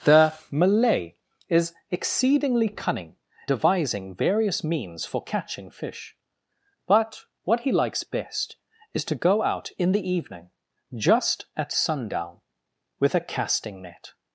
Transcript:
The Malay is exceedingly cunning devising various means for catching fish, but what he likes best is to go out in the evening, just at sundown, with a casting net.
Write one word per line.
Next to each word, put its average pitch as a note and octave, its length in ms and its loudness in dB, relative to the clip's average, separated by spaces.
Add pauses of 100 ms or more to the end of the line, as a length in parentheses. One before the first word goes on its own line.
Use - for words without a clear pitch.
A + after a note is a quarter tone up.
The D#3 300 8 (160)
Malay F3 640 2 (340)
is E3+ 280 0 (160)
exceedingly B3+ 760 0
cunning F#2+ 480 -6 (280)
devising B2+ 720 0
various G3 480 0
means A2 420 -4
for - 160 -4
catching - 480 -6
fish, - 460 -10 (720)
but A3 380 2 (180)
what A3 160 2
he C#4 100 -2
likes C3+ 320 0
best - 560 -6 (380)
is - 100 -2
to C3+ 180 -2
go G3+ 200 4
out G2+ 360 -4
in F#3 140 2
the F#3 180 0
evening, D#3 380 -4 (460)
just D3+ 500 2 (140)
at D3 140 -4
sundown, F#2+ 680 -4 (640)
with C#3 140 2
a F3 60 2
casting G#2 640 -6
net. - 320 -16 (200)